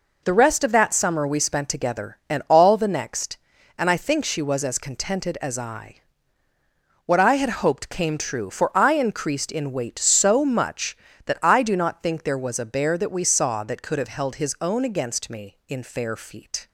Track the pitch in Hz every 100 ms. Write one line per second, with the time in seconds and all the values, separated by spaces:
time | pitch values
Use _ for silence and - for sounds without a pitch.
0 | _ _ - 180 285 - 254 226 214 -
1 | 190 165 143 147 - 147 139 135 127 113
2 | 104 - _ 143 - 160 185 214 214 160
3 | 113 - - - _ _ _ - 180 175
4 | - 311 - - 143 139 139 - 139 127
5 | - 190 175 160 143 120 117 110 104 -
6 | _ _ _ _ _ _ _ _ _ _
7 | - 175 202 277 262 196 180 131 - -
8 | 165 151 - 127 95 - 175 190 240 311
9 | 240 - 165 143 - 156 143 127 120 -
10 | - - 196 240 294 226 98 - - -
11 | _ _ - - 165 226 226 185 170 -
12 | 170 160 156 135 131 120 113 135 147 170
13 | - 180 156 - 143 107 107 123 - 143
14 | 127 - 139 120 147 - 170 226 262 185
15 | 123 - - 110 98 _ _ 135 117 -
16 | 117 110 - 107 _ - -